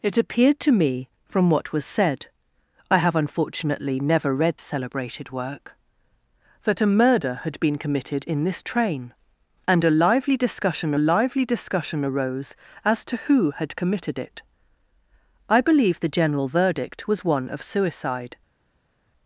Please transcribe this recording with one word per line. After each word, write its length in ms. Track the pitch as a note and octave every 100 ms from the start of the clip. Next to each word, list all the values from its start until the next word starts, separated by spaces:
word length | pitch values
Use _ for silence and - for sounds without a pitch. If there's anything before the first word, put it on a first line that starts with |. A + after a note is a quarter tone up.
It 160 | G#3 A#3
appeared 420 | A3+ - C4 C#4+
to 100 | D#4
me, 380 | A3 D3+ B2+ B2+ _ _
from 220 | G3 F3+
what 220 | D#3 -
was 140 | D#3
said 400 | - - F3+ C3 - _ _ _ _ _ _
I 80 | F#3
have 180 | E3+
unfortunately 840 | D#3+ D3+ - D3+ - D3+ D3 C#3 C3
never 340 | C#3+ E3 C#3+
read 200 | C3+ E3 E3
celebrated 720 | - C#3 B2+ C#3 B2 - C3+
work 460 | C3 B2+ C#3+ - _ _ _ _ _ _ _ _ _
that 160 | - G3
a 60 | G#3
murder 480 | G3+ B3 A#3+ C3+ B2
had 160 | D#3+ -
been 160 | D#3 D3
committed 480 | D3 C#3+ - C#3
in 180 | - D3
this 200 | E3+ E3+
train, 500 | - A#3+ A3 C#3+ B2 _ _ _ _ _ -
and 160 | F3+
a 60 | E3
lively 440 | D#3 E3+ B3 C4+
discussion 600 | C4 B3 - F#3 - D#3+ D3
lively 460 | D3+ F3+ B3 C4+
discussion 600 | B3 F#3+ - F3+ - D3+
arose 500 | C#3 C3+ C3 C3 C#3 - - -
as 200 | G3+ A3 -
to 100 | A#3
who 340 | - C#4 D#3+
had 240 | - D#3
committed 420 | - F3+ G3 - C3
it. 260 | - - _ _ _ _ _ _ _ _ _ _ -
I 100 | A3+
believe 380 | B3+ D#4 G#3+ F3
the 100 | E3
general 380 | F3 D#3+ C#3+ C3+
verdict 640 | D#3+ F#3 E3 B2 - -
was 160 | G#3
one 240 | F3+ C#3+ B2+
of 140 | -
suicide. 760 | - G3+ F#3 - D3 B2+ B2 - _ _ _ _ _ _ _ _